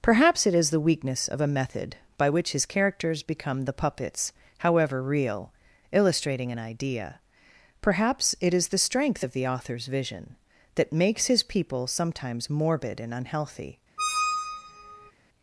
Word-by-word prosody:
Perhaps 255 +3 +7
it 195 - +4
is 170 -3 +5
the 160 - +3
weakness 140 -5 +1
of - - -5
a 150 - +3
method 135 -3 -3 0.2
by 145 - +4
which 170 +4 +1
his 140 -2 +2
characters 195 -6 0
become 145 -4 -5
the 140 - -3
puppets, - - -3 0.3
however 155 -6 +3
real, 130 -8 -2 0.4
illustrating 145 -10 +2
an 115 - -7
idea; 115 +1 -7 0.6
perhaps 220 +6 +3
it 180 -1 +2
is 180 -1 +3
the 195 - -1
strength 255 +5 +2
of 125 - -3
the 130 0 -2
author's 120 -2 -5
vision, 135 -1 -6 0.4
that - - +1
makes 185 +8 +3
his 250 -5 +6
people 130 -10 -3
sometimes 125 -6 -3
morbid 155 +2 -1
and 115 +1 -8
unhealthy. 145 +5 -7
150 Hz, 145 wpm, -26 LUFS, 130-180 Hz, 0.6 s, Perhaps